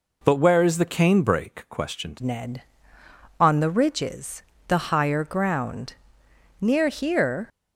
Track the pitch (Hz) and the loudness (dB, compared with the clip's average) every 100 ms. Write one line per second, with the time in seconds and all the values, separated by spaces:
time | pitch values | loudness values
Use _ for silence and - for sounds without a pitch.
0 | _ _ - 143 170 175 175 165 165 - | _ _ 0 4 4 4 2 0 -4 2
1 | 170 196 113 82 - - - - 73 - | 4 4 2 0 -2 -18 -12 -10 -8 -10
2 | 82 73 127 117 117 127 _ _ _ - | -14 -10 -8 -8 -10 -12 _ _ _ -20
3 | - - - _ 160 151 160 185 302 - | -20 -20 -20 _ 4 4 2 2 0 0
4 | - - - - _ _ - 175 - 156 | -8 -8 -14 -16 _ _ -2 -2 0 0
5 | 147 147 156 185 196 156 117 - 127 - | 0 0 -2 -2 0 -2 -4 -8 -12 -16
6 | _ _ _ _ _ _ 208 285 311 - | _ _ _ _ _ _ 0 2 0 -2
7 | 285 339 139 135 226 _ _ | -2 0 0 -2 -8 _ _